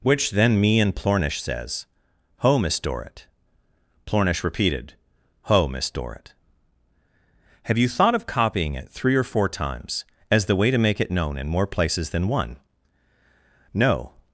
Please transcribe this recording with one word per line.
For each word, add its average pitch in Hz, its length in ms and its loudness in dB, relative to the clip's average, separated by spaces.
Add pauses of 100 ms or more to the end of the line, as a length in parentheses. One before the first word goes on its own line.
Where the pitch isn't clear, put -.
Which 143 280 2
then 107 280 4
me 107 200 4
and 101 160 2
Plornish 98 440 0
says, - 460 -8 (520)
Ho 139 200 2
Miss 87 220 -2
Dorrit!' - 480 -8 (800)
(Plornish 95 360 0
repeated, 78 500 -2 (500)
Ho 95 240 4
Miss 65 240 -6
Dorrit.) 62 420 -10 (1300)
'Have 113 120 0
you 123 100 4
thought 214 280 2
of 220 100 -4
copying 98 480 -2
it 65 160 -10
three 131 260 0
or 131 80 2
four 104 240 0
times, - 560 -6 (280)
as 107 140 4
the 104 100 2
way 104 160 4
to 127 80 2
make 107 200 2
it - 140 -2
known 78 240 -2
in 69 140 -6
more 92 180 0
places 82 440 -2
than 87 160 -2
one? 76 280 -4 (1160)
No 98 400 2 (200)